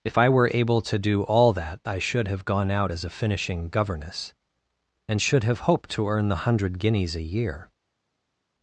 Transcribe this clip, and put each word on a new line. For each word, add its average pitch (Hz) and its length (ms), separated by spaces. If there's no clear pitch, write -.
If - 140
I 123 140
were 127 240
able 117 280
to - 160
do 101 260
all 113 280
that 85 320
I 98 140
should 117 300
have 98 180
gone 98 240
out 101 220
as 85 140
a 82 60
finishing 90 600
governess, 87 640
and 104 140
should 131 220
have 117 160
hoped - 320
to 107 160
earn 104 200
the 87 200
hundred 98 320
guineas 98 360
a 82 60
year.' 82 480